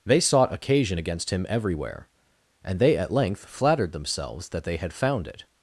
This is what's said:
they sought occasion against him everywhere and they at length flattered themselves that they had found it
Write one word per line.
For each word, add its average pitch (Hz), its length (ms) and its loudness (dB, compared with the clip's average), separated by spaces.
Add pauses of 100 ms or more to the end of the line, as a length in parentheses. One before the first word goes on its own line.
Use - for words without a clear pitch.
they 131 140 4
sought 131 340 4
occasion 117 460 2
against 85 340 -4
him 92 180 0
everywhere 85 600 -4 (540)
and 92 160 -4
they 127 180 6
at 80 160 -2
length 107 320 0
flattered 127 480 0
themselves 73 560 -8
that 82 140 -6
they 85 140 -4
had 85 160 -6
found 131 340 -2
it - 180 -16 (180)